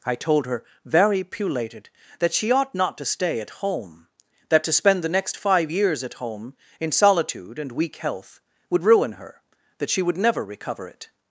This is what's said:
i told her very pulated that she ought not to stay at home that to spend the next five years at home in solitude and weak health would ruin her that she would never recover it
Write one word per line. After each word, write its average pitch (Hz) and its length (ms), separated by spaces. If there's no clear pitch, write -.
i 123 120
told 151 320
her 123 160
very 190 400
pulated 127 640
that 170 140
she 220 180
ought 262 220
not 185 240
to 139 80
stay 156 340
at - 220
home 104 460
that 156 140
to 160 100
spend 190 300
the 160 120
next 190 220
five 175 380
years 170 320
at - 180
home 113 320
in 160 140
solitude 147 640
and 139 140
weak 156 240
health 107 420
would 175 160
ruin 185 280
her 98 280
that 143 100
she 190 140
would 170 160
never 190 260
recover 101 420
it - 220